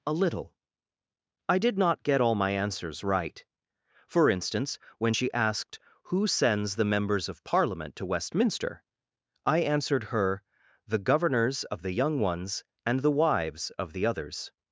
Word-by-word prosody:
"A 150 Hz, -, 0 dB
little. 175 Hz, +1 st, -1 dB, 0.9 s
I -, -, +4 dB
did 225 Hz, +1 st, +2 dB
not 175 Hz, -4 st, +2 dB
get 140 Hz, -2 st, +3 dB
all 115 Hz, -2 st, +4 dB
my 100 Hz, -1 st, +1 dB
answers 95 Hz, -6 st, -3 dB
right. 95 Hz, -4 st, -2 dB, 0.6 s
For -, -, +5 dB
instance, 110 Hz, +9 st, -1 dB, 0.2 s
when 115 Hz, 0 st, +2 dB
she 125 Hz, +3 st, +1 dB
asked, 110 Hz, -3 st, -1 dB, 0.3 s
'Who 190 Hz, +4 st, 0 dB
sends 105 Hz, -, +2 dB
the 110 Hz, -, +2 dB
members 105 Hz, -2 st, +1 dB
of -, -, -11 dB
Parliament -, -, 0 dB
to -, -, -6 dB
Westminster?' -, -, -1 dB, 0.6 s
I 160 Hz, -, +4 dB
answered 145 Hz, -5 st, +1 dB
her, 100 Hz, -4 st, 0 dB, 0.4 s
'The 110 Hz, +1 st, 0 dB
governors 135 Hz, -, +2 dB
of 85 Hz, -, -8 dB
the 95 Hz, -1 st, -3 dB
young 140 Hz, +7 st, +1 dB
ones 95 Hz, -1 st, -2 dB, 0.2 s
and 120 Hz, +3 st, +2 dB
the 150 Hz, +2 st, +4 dB
wives 145 Hz, -, +1 dB
of -, -, -5 dB
the -, -, -1 dB
others.' -, -, -4 dB
115 Hz, 155 wpm, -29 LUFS, 100-145 Hz, 0.9 s, For